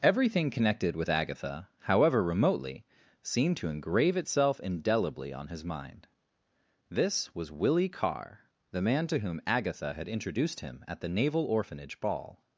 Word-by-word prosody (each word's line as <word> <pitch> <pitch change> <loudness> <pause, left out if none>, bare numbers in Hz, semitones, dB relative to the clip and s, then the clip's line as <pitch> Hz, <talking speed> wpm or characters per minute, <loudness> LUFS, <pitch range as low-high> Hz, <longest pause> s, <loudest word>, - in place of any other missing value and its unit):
Everything 220 - +5
connected 105 -9 +1
with 80 +1 -3
Agatha, 80 +1 -1
however - - +5
remotely, 65 -6 +1 0.4
seemed 160 +9 +2
to - - -3
engrave 80 - +2
itself 140 -5 +2
indelibly 80 -5 -1
on 70 +3 -10
his 80 -2 -9
mind. 80 -6 -9 0.8
This - - 0
was 85 -3 -6
Willie 160 - +3
Carr, 180 - -4 0.3
the 90 - -3
man 130 - +2
to 160 -2 +1
whom 85 -6 -5
Agatha 75 - 0
had 80 +3 -8
introduced 125 +8 -2
him 65 -5 -11
at - - -8
the 85 - -4
naval 145 - +2
orphanage 75 - -3
ball. - - -4
90 Hz, 150 wpm, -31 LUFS, -, 0.8 s, Everything